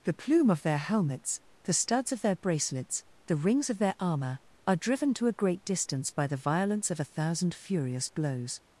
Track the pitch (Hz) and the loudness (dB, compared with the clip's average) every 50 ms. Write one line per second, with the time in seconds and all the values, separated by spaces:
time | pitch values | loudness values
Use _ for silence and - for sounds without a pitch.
0 | _ 190 160 - - 247 311 339 311 226 180 147 - 160 151 143 147 - 214 220 | _ -4 -4 -4 0 4 4 6 6 6 4 4 2 0 0 0 0 0 0 2
1 | 180 143 131 - - - - - - - - - - - 175 - - - 226 254 | 2 0 -2 -4 -6 -6 -8 -8 -10 -20 -20 -10 -4 -2 0 0 2 2 0 0
2 | 254 - 269 214 - 214 185 - - 190 165 147 - - 139 131 - - - - | 0 -2 -4 0 0 0 0 0 0 0 0 0 0 -2 -4 -6 -4 -6 -6 -8
3 | - - - - _ - 175 147 151 190 240 285 277 - 233 190 214 190 - - | -8 -12 -20 -20 _ -2 -2 2 2 2 2 2 2 0 -2 0 0 0 0 0
4 | 190 180 160 143 135 127 131 - - - - _ - 190 190 165 - 220 262 262 | 0 0 0 0 -2 -4 -6 -8 -10 -20 -20 _ 0 0 0 0 2 0 0 2
5 | 302 285 233 - 240 240 202 - 208 185 180 185 - - 190 170 - - 143 131 | 2 0 0 2 0 0 0 2 0 0 0 -2 -2 -4 -2 -2 -2 -2 -4 -4
6 | 139 - - - 143 139 147 135 - 143 151 175 196 202 208 208 202 - 175 156 | -4 -4 -2 -2 -2 -2 -2 -2 0 0 0 2 2 0 0 -2 -2 -4 -2 -4
7 | 147 - - - 156 160 170 160 180 175 - - - - 196 170 135 127 123 127 | -4 -6 -4 -2 -2 0 0 0 0 -2 -2 -4 -6 -2 -2 -2 0 -2 -2 -4
8 | 127 - - 165 151 143 131 123 123 123 - - _ _ _ _ | -6 -6 -4 -2 -2 -2 -2 -4 -6 -8 -10 -12 _ _ _ _